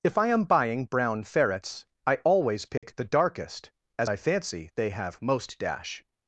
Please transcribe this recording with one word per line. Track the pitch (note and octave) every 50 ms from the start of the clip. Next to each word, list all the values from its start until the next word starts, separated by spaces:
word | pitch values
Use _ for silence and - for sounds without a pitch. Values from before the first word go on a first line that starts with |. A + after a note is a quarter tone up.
| -
If | F3+ -
I | G#3+ G#3+ A#3
am | A#3+ A3+ G3+
buying | - F3+ D#3 B2 A2+ A2+ B2+ B2+
brown | - - B2+ B2 A#2 A2 G#2+ G#2+
ferrets | - - D#3+ C#3 G#2 F#2 F#2+ - - - - - _ _ _ _
I | C3 C#3 - _
always | D#3+ F#3+ G3 D#3 A#2 G#2+ G2+ -
pick | _ - B2+ - - -
the | - B2
darkest, | G2+ - D3 F3 F3+ - - F2 - - - - _ _ _ _ _ _ -
as | A#2
I | A2 G2+
fancy | - - D#3 F3+ G3+ E3 - - E2+ D#2+ D#2+ _
they | - A2+ G#2+
have | F#2 G2 F#2+ F2+ - -
most | A2 B2 C3+ B2 - - - _
dash. | G2 F2 D2 - - - - - _ _ _ _ _